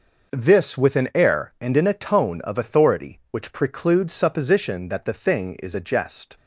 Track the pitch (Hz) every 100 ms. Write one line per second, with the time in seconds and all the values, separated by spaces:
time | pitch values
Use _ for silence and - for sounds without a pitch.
0 | _ _ _ 135 123 196 - - 131 135
1 | 127 165 143 73 71 _ 123 123 185 196
2 | - 208 113 85 - 104 110 156 151 87
3 | 71 - _ 113 - - 135 - 170 175
4 | 175 - 165 156 131 196 - 90 90 92
5 | - 107 - 143 92 - 90 95 90 120
6 | 78 - - -